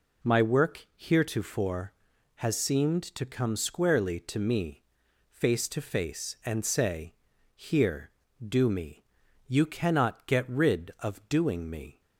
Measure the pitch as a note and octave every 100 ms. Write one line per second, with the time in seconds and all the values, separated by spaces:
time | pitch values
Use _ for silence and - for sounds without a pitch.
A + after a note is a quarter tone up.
0 | _ _ A#2+ A#2 A2+ B2+ D#3+ - - _
1 | - E3 D#3 A#2 F#2+ - F#2+ F2+ F#2+ _
2 | _ _ _ _ A#2 A2 - C#3 D3 E3+
3 | - - B2+ - A#2+ G#2+ - - F3 C#3+
4 | F#2+ F2 - G#2+ G#2 A#2 E2 - _ _
5 | _ _ _ _ B2+ A#2 - - - G#2+
6 | E2 - - - - A2 - - A2 D#2+
7 | D#2+ _ _ _ _ _ - D#3 G#2+ D2
8 | D2 _ _ _ G#2+ B2+ B2+ F#2+ D#2 -
9 | _ _ _ _ - C3 D#3 - E3+ D#3+
10 | A#2 - - B2+ B2+ B2+ D#3+ F2 E2+ -
11 | A2 G2+ _ D#3 E3 F2 E2 D#2+ - _
12 | _